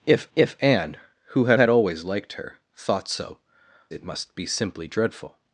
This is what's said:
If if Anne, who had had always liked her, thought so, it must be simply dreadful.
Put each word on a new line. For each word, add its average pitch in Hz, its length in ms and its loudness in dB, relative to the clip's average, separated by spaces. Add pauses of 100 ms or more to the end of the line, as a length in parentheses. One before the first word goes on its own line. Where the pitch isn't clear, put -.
If - 300 4
if 151 260 2
Anne, 101 360 2 (320)
who 127 160 2
had 120 140 4
had 120 140 6
always 95 360 2
liked 98 300 -8
her, - 240 -14 (180)
thought 98 320 -4
so, - 300 -10 (500)
it - 140 -14
must - 320 -12
be 92 100 -8
simply 85 420 -6
dreadful. - 500 -4 (160)